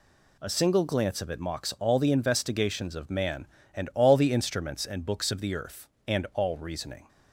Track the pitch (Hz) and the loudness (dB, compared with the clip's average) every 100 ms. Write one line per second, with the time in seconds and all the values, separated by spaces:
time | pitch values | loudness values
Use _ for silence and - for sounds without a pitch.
0 | _ _ _ _ 101 - 175 185 160 135 | _ _ _ _ -6 2 4 4 2 2
1 | 104 - 85 80 90 80 - - 107 127 | 0 -2 -8 -4 -4 -4 -8 -2 2 4
2 | 143 139 123 120 - 110 107 - 92 80 | 4 2 2 0 0 0 0 0 -6 -8
3 | 76 95 92 71 - - _ - 95 117 | -4 -2 -2 -4 -10 -20 _ -8 -6 4
4 | 127 139 143 123 - 98 80 69 - 98 | 6 8 6 2 0 -4 -6 -8 -8 -6
5 | 87 101 - 95 101 90 - - - _ | -4 -4 -4 -4 -4 -4 -6 -16 -20 _
6 | - 101 - - 95 78 80 78 73 - | -2 -2 0 -2 -2 -2 -8 -8 -10 -14
7 | - _ _ | -18 _ _